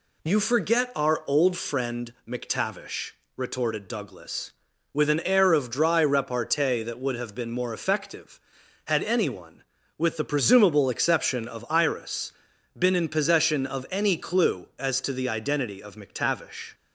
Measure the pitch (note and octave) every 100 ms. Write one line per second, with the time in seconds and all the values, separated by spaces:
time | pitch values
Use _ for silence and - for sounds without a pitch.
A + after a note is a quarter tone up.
0 | _ _ D#3+ G#3 G3+ A#3 E3+ A#3 B3 D#3+
1 | D3+ D3+ - C#3+ F3+ F3 - C3+ A#2+ A#2+
2 | A#2+ - - B2 - C3 A2 F#2 D2+ -
3 | - _ _ - B2 B2+ A#2+ A2 F#2+ A2+
4 | G2+ F#2 E2 - - _ _ _ _ C#3+
5 | D3 D3+ F3 F#3+ F#3+ D#3+ B2 B2 D#3+ E3+
6 | D3+ C#3 C3 B2 A#2 - C3+ A#2+ A2 A#2
7 | C3 A#2+ A#2 G#2 A#2 A#2+ A#2+ A2 - G3+
8 | - F#2 - - _ _ _ _ - D3+
9 | F3+ A#3+ E3 G2 E2 E2 _ _ _ _
10 | E3 D#3+ D3 D3 A#2+ B3 G3 D3 C3 A#2+
11 | - E3 - B2+ A2+ A#2 G#2+ D#3+ D#3+ F#2
12 | - - - _ _ _ _ A#2+ F#3 F#3
13 | D#3+ D#3 D3+ E3 - D3 C3 C3+ B2+ F#3+
14 | G#3 F3 - F#3 D#3 F#2+ F2 - C3+ B2+
15 | - B2+ B2+ A2 A2+ C#3+ A#2 G2 G#2 G2+
16 | G2+ - C3 A#2 E2+ - - - _